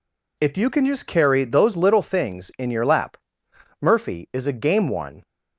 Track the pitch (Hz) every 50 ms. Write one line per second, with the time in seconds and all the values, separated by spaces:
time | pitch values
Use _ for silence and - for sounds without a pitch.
0 | _ _ _ _ _ _ _ _ 151 143 - 185 220 262 - 302 269 269 285 -
1 | - - - 170 151 143 135 135 135 117 123 143 196 233 190 170 175 196 220 214
2 | - - - 185 143 104 90 92 95 - - - 127 123 120 113 117 135 156 131
3 | - - - _ _ _ _ _ _ _ _ - - _ _ _ 139 160 220 214
4 | 226 - 92 85 85 _ - 131 123 143 131 117 120 147 185 220 196 139 101 85
5 | 76 69 71 80 _ _ _ _ _ _ _